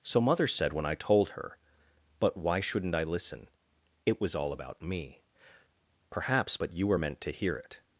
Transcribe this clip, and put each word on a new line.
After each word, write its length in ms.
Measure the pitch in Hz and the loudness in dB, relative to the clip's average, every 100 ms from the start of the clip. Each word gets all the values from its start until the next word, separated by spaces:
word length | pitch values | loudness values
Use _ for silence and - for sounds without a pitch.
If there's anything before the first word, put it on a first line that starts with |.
So 160 | - 120 | 2 2
mother 260 | 120 170 - | 4 4 2
said 260 | - 73 | 0 -2
when 120 | 76 | 0
I 100 | 76 | -2
told 360 | 78 - 104 98 | -4 6 6 6
her. 260 | - - - _ _ _ _ _ _ | -2 -12 -14 _ _ _ _ _ _
But 180 | 101 - | 0 2
why 220 | 85 87 | 0 0
shouldn't 360 | 95 107 92 | 0 -2 -2
I 80 | 82 | -2
listen? 440 | 80 87 - 58 - _ _ _ _ _ - | -2 -4 -4 -10 -16 _ _ _ _ _ -2
It 140 | 113 | 0
was 140 | 95 78 | -2 0
all 160 | 73 | -2
about 300 | 67 65 65 | -4 -8 -10
me."" 400 | 82 92 71 - _ _ - - _ _ _ _ _ | -6 -6 -6 -16 _ _ -20 -20 _ _ _ _ _
Perhaps; 460 | - - 131 - | -6 0 0 0
but 200 | - 80 | -4 -4
you 140 | 85 101 | 0 2
were 100 | 90 | 2
meant 240 | 76 73 | 2 -4
to 100 | 78 | -8
hear 240 | - 95 69 | -2 -2 -2
it." 260 | - - _ | -10 -20 _